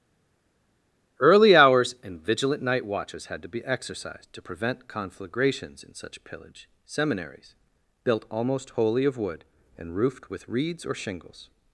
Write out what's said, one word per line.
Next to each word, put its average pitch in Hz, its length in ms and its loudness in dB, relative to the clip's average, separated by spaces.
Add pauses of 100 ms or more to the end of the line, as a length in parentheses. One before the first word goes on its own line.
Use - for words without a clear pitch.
(1200)
Early 196 360 8
hours 131 480 8
and 87 200 -12
vigilant 135 380 0
night 127 240 -2
watches 92 400 -6
had 82 160 -10
to 85 60 -16
be 110 160 -8
exercised - 680 -10
to - 80 -16
prevent 113 500 -8
conflagrations 98 960 -6
in - 100 -20
such - 300 -16
pillage - 440 -20 (160)
seminaries, 98 680 -6 (480)
built 113 260 0
almost 127 420 -4
wholly 117 340 0
of 131 120 0
wood, 90 280 -6 (320)
and 85 180 -12
roofed 123 340 -2
with - 200 -12
reeds 160 360 -6
or - 80 -6
shingles. - 580 -12 (220)